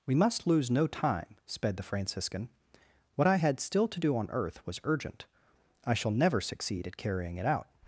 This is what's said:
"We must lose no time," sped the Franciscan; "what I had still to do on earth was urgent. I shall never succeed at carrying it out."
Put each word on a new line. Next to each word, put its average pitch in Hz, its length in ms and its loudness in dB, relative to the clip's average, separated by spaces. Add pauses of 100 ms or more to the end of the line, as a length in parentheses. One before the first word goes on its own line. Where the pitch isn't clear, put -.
"We 131 100 2
must 202 320 4
lose 156 240 4
no 143 160 4
time," - 480 -2 (100)
sped 101 320 -2
the 98 60 -8
Franciscan; 98 680 -6 (640)
"what 147 120 2
I 190 100 4
had 151 260 2
still 214 260 0
to 220 120 -8
do 147 180 2
on 107 140 -2
earth 98 360 -4
was 87 160 -8
urgent. - 420 -4 (600)
I 120 80 2
shall 110 180 0
never 127 300 2
succeed - 460 -6
at 90 100 -10
carrying 90 400 -4
it 90 80 -6
out." 123 240 -2 (180)